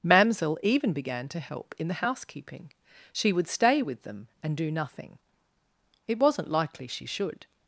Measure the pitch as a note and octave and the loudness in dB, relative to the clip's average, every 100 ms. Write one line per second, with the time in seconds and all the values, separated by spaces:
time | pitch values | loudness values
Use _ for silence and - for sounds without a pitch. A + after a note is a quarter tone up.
0 | E3+ F3+ A3 G#3+ D#3 D#3 G3+ C#4 B3+ C#3+ | 8 8 8 2 0 0 2 2 2 -2
1 | C3 B2 C3+ E3+ C#3 C3 - - E3 F#3 | -4 -6 -6 -8 -8 -10 -10 -6 -6 -2
2 | A#3+ C4 - - - - D#3+ _ _ - | -2 -4 -10 -16 -14 -16 -18 _ _ -20
3 | - - G#3+ F3 E3 - A#3 D4 D#3+ A#2+ | -12 -2 2 2 0 4 4 4 0 -6
4 | - G#2 A2+ _ D#3 D3+ D#3 D#3+ D#3+ - | -10 -12 -16 _ -6 -4 -2 -4 -6 -10
5 | - - _ _ _ _ _ _ _ _ | -18 -20 _ _ _ _ _ _ _ _
6 | - A3+ C#4+ C#4 - D#3 D#3 - B2 - | -6 4 4 4 0 0 0 -6 -12 -12
7 | - - F#3+ - - _ | -10 -4 -4 -6 -20 _